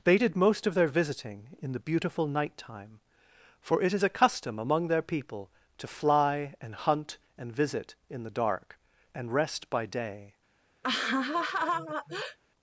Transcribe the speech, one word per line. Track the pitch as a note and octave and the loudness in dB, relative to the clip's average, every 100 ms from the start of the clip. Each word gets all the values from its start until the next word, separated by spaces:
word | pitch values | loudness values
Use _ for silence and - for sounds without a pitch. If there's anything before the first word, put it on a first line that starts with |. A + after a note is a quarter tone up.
They | - G3 | 6 6
did | A#3+ | 4
most | F3+ G3 G#3 | 4 4 4
of | G#3 | 0
their | F3+ E3 | 2 2
visiting | D3 D3+ C#3 A2+ G2+ A2+ - | 2 0 -4 -8 -14 -16 -10
in | C3+ | -6
the | B2 | -6
beautiful | D3 D#3+ E3+ - | -2 0 0 -2
night | D3+ C#3+ D3 - | -2 0 -4 -8
time, | - A2 G#2 A2 _ _ _ _ - _ | -16 -14 -16 -20 _ _ _ _ -20 _
for | - E3 | -2 2
it | F#3 | 2
is | G3 | 2
a | F#3+ | 0
custom | - B3 - C3 A2 | 4 4 4 -6 -6
among | A#2 D#3 E3+ | 0 0 2
their | D#3+ | -2
people | D#3 D#3+ - G#2+ G2 _ _ - | 0 -6 -6 -12 -12 _ _ -14
to | - | -14
fly | - D3 D3 C#3+ C#3+ C#3+ - | 0 4 6 4 0 -6 -12
and | A2+ | -14
hunt | G#2+ - D3+ D3 - _ - | -2 2 2 0 -16 _ -12
and | A#2+ | -8
visit | A#2 D3 A2+ - - _ | 0 0 0 -8 -20 _
in | C3+ | -10
the | A2+ | -6
dark, | G#2+ A2+ F#2+ _ - _ _ _ | 0 0 0 _ -20 _ _ _
and | - A#2+ | -10 0
rest | B2+ D#3 - - | 0 0 -4 -4
by | B2 A2 | -2 -2
day. | B2 A2+ G#2 G2+ _ _ _ _ _ C4 C4 - C4 C4 E4 E4 F#4+ D#4+ E4+ E4 D4+ - F#4 C5 - _ _ | -4 -4 -8 -16 _ _ _ _ _ -4 -2 -2 -2 -2 -2 -2 -2 0 -2 -4 -8 -8 -10 -10 -12 _ _